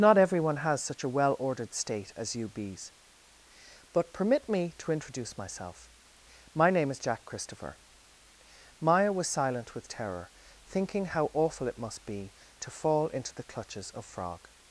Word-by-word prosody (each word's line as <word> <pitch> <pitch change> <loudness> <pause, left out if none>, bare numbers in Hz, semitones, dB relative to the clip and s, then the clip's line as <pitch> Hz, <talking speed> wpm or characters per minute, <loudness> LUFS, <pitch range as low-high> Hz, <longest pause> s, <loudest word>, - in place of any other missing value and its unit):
Not 210 0 +11
everyone 175 -5 +6
has 150 -3 +1
such - - -4
a 140 - 0
well 140 +1 +4
ordered 130 -4 -3
state 100 -3 -2
as 115 +1 -3
you 115 -2 -4
bees. 95 -3 -9 1.0
But 170 -1 +2
permit 255 +8 +3
me 175 -5 +1
to 165 - -3
introduce 130 -8 -4
myself. 90 -10 -10 0.6
My 165 +3 +8
name 165 -6 +4
is 135 - -4
Jack 115 -3 -2
Christopher." - - -9 1.0
Maya 180 +6 +6
was 180 -4 0
silent 130 -5 0
with 120 - -9
terror, 90 -6 -7 0.3
thinking 195 +1 -1
how 160 -3 +1
awful 155 -3 +2
it 120 - -3
must 115 -3 -9
be 100 -2 -8 0.3
to - - -7
fall 155 0 +2
into 130 -3 -5
the - - -9
clutches - - -9
of - - -11
frog. 90 -2 -9
140 Hz, 165 wpm, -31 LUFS, 110-170 Hz, 1.0 s, Not